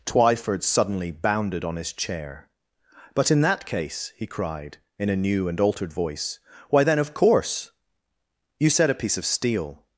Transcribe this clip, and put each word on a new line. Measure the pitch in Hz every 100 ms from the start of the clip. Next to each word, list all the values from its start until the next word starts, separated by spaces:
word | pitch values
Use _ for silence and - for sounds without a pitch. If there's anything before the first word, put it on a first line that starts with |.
Twyford | - 123 117 117 - 95
suddenly | - - 101 98 87
bounded | 80 107 107 104 87
on | 85
his | 82 80
chair. | - - 87 73 71 _ _ _ _ _ - -
"But | - 135
in | 151
that | 156 190
case," | - 98 78 - -
he | _ 110
cried, | - 87 78 73 - _ -
in | 101
a |
new | 95 98 101 90
and | 85
altered | 101 - 90
voice, | 80 82 76 - - _ - -
"why | 143
then | 143 151
of | 147
course | - 208 202 - - - _ _ _ _ _ _ _ _ _
You | 151
said | - 156
a |
piece | 127 110 -
of |
steel | - - 123 110 76 - _